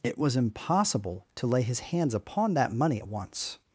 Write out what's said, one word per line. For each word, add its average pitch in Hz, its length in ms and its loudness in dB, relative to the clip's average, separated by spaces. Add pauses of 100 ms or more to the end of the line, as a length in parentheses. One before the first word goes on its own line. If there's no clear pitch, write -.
It - 140 -2
was 143 180 2
impossible 117 1000 0
to - 120 -4
lay 123 140 4
his 120 180 -2 (120)
hands 165 240 0
upon 202 400 0
that 127 180 2
money 123 300 0
at - 80 -8
once. - 540 -8 (160)